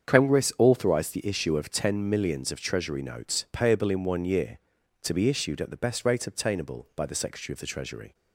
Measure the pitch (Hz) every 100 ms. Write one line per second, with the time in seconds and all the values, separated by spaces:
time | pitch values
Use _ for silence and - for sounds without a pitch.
0 | - 131 135 139 - - 120 123 98 78
1 | 80 - 101 95 85 76 71 - 107 101
2 | 101 104 95 69 67 73 - 92 82 69
3 | 65 60 - - - - 120 107 101 95
4 | 92 87 87 92 76 - _ _ _ _
5 | - 85 117 143 - 69 80 - 120 120
6 | 123 120 - - 113 95 69 62 - -
7 | 71 - - - - 69 67 - 65 57
8 | 53 _ _